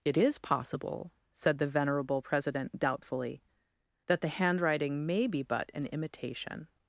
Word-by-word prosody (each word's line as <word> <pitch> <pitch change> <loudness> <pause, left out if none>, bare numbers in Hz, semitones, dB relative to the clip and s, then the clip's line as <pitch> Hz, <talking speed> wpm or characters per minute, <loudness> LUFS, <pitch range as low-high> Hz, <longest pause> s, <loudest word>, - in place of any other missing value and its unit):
"It 145 - +2
is 285 +4 +5
possible," 175 0 -2 0.2
said 145 - +2
the 150 - +3
venerable 140 -2 +1
President 140 -1 -1
doubtfully, 130 -2 -1 0.6
"that 175 0 +3
the 165 - 0
handwriting 155 -4 +2
may 205 +9 +2
be 145 - -1
but 120 -3 -2
an 145 -2 -4
imitation." 155 +1 -7
145 Hz, 140 wpm, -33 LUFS, 140-170 Hz, 0.6 s, is